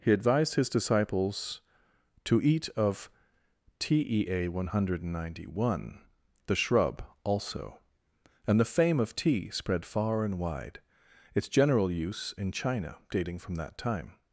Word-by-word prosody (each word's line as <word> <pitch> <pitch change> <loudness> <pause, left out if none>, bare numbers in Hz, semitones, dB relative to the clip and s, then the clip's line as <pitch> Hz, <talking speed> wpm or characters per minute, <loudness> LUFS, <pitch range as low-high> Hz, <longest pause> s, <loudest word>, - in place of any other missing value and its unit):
He 115 - +4
advised 125 +9 +4
his 135 -3 +3
disciples 105 -4 +1 0.6
to 115 -1 +4
eat 155 +2 +3
of 105 -3 -1 0.7
T 135 -9 +2
E - - -8
A 90 -1 0
one 90 +1 -3
hundred 90 -2 -1
ninety 85 -1 -3
one - - -6 0.4
the - - +2
shrub - - +3 0.2
also, 100 0 -3 0.7
and 105 +2 +6
the 115 0 +1
fame 165 -5 +4
of 110 0 -2
tea - - +1
spread - - -2
far 110 +1 0
and 100 -4 -2
wide, 85 -6 -6 0.6
its - - 0
general 130 -9 +5
use 85 +4 -4
in 95 -2 -4
China 100 - -3
dating 90 -3 -2
from 90 -1 -8
that 80 -3 -8
time. - - -5
100 Hz, 145 wpm, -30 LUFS, 90-115 Hz, 0.7 s, and